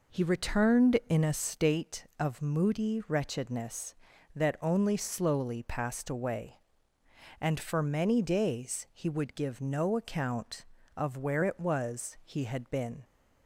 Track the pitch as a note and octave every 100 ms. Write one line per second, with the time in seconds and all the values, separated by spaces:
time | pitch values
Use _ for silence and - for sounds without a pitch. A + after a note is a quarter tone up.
0 | _ - E3+ F3+ - G#3 A3 A#3+ B3 A#3+
1 | - D#3+ D#3 D3 - - D#3+ D#3 - -
2 | - - D3+ A#2+ D3 D3+ G3+ G#3+ A3 A3
3 | - D3+ C#3 - B2 B2 A2+ - - -
4 | - - _ C#3+ D3+ - D#3+ F3+ G3+ G#3
5 | - - F3 C#3+ B2 A#2 - - A#2+ -
6 | - B2+ B2 A2+ A2+ - _ _ _ _
7 | _ - - - D#3+ D3+ - E3 D3 D3+
8 | F#3 A#3+ E3 F3+ G#3 A#2+ B2+ - - -
9 | E3+ D3+ C#3+ - C#3+ A#2+ C3+ C#3+ F3 A3+
10 | - E3+ C3 A#2 - - - - - -
11 | D3 C3 C#3 C#3+ F#3+ - F3 C#3+ A#2+ A#2+
12 | - - - D3 B2 C3 A#2+ C#3 A#2+ A#2
13 | - _ _ _